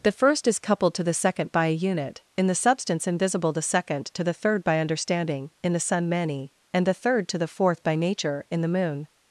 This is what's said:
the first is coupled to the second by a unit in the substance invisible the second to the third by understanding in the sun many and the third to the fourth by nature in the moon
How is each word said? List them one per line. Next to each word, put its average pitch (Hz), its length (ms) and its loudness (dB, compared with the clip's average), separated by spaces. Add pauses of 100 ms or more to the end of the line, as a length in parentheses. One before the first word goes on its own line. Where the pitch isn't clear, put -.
the 214 80 4
first 277 360 2
is 220 100 2
coupled 196 380 0
to 185 80 -4
the 165 100 0
second 180 380 -2
by 165 160 2
a 160 80 2
unit 165 480 -4 (120)
in 190 120 2
the 185 80 2
substance 233 500 2
invisible 175 480 0
the 156 80 -2
second 156 460 -2
to - 160 -6
the 170 100 0
third 214 300 0
by 160 160 2
understanding 160 720 -2 (120)
in 180 100 2
the 170 60 0
sun 175 300 0
many 156 440 -4 (200)
and 180 140 2
the 185 60 2
third 233 340 0
to - 100 -6
the 165 100 0
fourth 180 360 0
by 160 120 0
nature 160 540 -2
in 170 120 -2
the 165 60 0
moon 165 400 -2 (240)